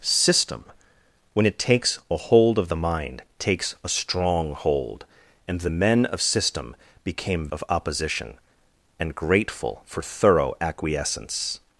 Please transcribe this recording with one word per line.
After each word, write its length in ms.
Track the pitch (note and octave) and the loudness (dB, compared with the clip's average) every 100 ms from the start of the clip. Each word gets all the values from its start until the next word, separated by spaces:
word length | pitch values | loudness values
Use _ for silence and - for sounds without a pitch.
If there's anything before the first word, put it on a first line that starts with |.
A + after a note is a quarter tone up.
System, 600 | - - - E3+ - A1+ - - _ _ _ _ _ | 0 2 4 2 0 -8 -12 -20 _ _ _ _ _
when 120 | G#2 | 2
it 140 | G#2+ - | 2 0
takes 400 | - B2 - - _ | 2 2 2 -4 _
a 80 | E2 | -6
hold 400 | - A#2 A2+ A2 | 6 6 8 4
of 120 | F2 | 0
the 120 | E2 | -2
mind, 400 | E2 D#2+ C#2 C2 - _ | 0 -2 -6 -12 -18 _
takes 380 | - F2+ - - | -2 0 -2 -8
a 60 | - | -6
strong 640 | - - F2+ F2+ F2 D#2 | -4 -4 -2 0 0 -2
hold, 520 | C#2+ D#2+ C#2+ A#1+ G#1 - _ _ _ - | -2 0 0 -2 -10 -18 _ _ _ -8
and 140 | F2+ | -4
the 80 | E2+ | -2
men 380 | E2 G2+ A#2 | 2 4 4
of 160 | B2 G2+ | 2 -2
system 520 | - A2+ - D#2+ A#1+ - - _ | -2 0 -2 -6 -10 -16 -20 _
became 460 | F#2+ F2 - F2 D2+ | -8 -6 -4 -4 -4
of 140 | D#2 - | -8 -4
opposition, 640 | E2+ - D2+ D#2 - A1 - _ _ _ _ _ _ | -2 -2 -4 -4 -6 -8 -16 _ _ _ _ _ _
and 160 | E2 - | -8 -4
grateful 680 | D#2+ G2 - - A#1 - - | 2 4 2 -6 -8 -8 -10
for 160 | - | -10
thorough 520 | - - G#2+ E2 C2+ - | -10 2 6 6 2 -2
acquiescence. 1040 | E2 - D#2+ D2+ D2 - - - - - _ | -6 -4 -4 -2 -4 -6 -8 -8 -8 -10 _